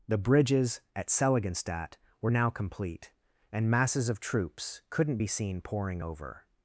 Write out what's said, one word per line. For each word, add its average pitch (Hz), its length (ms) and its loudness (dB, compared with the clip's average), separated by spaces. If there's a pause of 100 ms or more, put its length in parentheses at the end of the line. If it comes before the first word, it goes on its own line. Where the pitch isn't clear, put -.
The 110 100 2
bridges 131 640 4 (140)
at 95 120 -4
Seligenstadt 95 880 0 (240)
were 113 100 2
now 120 200 4
complete, 92 640 -6 (380)
and 110 180 2
masses 123 400 2
of 107 100 -4
troops - 720 -4
couldn't 147 280 0
be 107 120 -2
seen 95 340 -4
pouring 95 400 -4
over. 76 460 -10 (180)